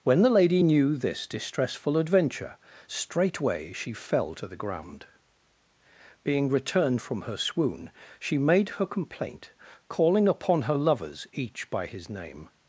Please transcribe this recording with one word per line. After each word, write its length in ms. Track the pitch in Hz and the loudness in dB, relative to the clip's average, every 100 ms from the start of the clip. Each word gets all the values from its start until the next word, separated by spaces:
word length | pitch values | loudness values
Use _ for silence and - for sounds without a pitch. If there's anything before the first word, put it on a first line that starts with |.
When 200 | - 139 | 4 6
the 80 | 247 | 6
lady 320 | 220 175 180 | 6 6 4
knew 340 | 170 151 139 147 | 4 4 4 0
this 300 | 95 82 - | -2 -4 -8
distressful 720 | 110 - - 127 - 143 156 | -8 -6 -4 -4 -2 -2 0
adventure, 580 | 160 185 147 - - - _ - - | 4 4 2 -4 -12 -14 _ -20 -14
straightway 880 | - - 165 190 - 135 82 80 | -10 -4 0 0 0 -2 -2 -6
she 180 | 92 - | -10 -10
fell 420 | 110 - 143 78 80 | -10 -2 0 0 -6
to 120 | 120 | -12
the 80 | 90 | -8
ground. 500 | 104 87 73 71 - _ _ _ _ _ _ _ _ _ - _ | -8 -8 -10 -16 -20 _ _ _ _ _ _ _ _ _ -20 _
Being 240 | - 143 139 | -2 0 2
returned 540 | 135 135 185 143 123 | 0 2 0 2 0
from 200 | - 110 | -2 -8
her 140 | - 104 | -6 -6
swoon, 540 | - - 143 80 - - - - | -4 0 -2 -2 -14 -18 -20 -14
she 200 | - 147 | -2 0
made 320 | 143 185 202 - | 4 4 2 -4
her 60 | 196 | -4
complaint, 680 | - 160 - - - - _ - - _ | -4 -6 -8 -10 -10 -20 _ -20 -20 _
calling 360 | - 165 202 202 | 2 4 6 4
upon 360 | - - 165 | 2 2 2
her 140 | 117 147 | 2 2
lovers 500 | 156 131 78 73 - | 2 2 -2 -12 -12
each 360 | - 123 - - | -8 -8 -8 -6
by 160 | 104 87 | -6 -6
his 220 | 98 85 | -10 -10
name. 420 | 98 82 69 78 _ | -10 -10 -14 -18 _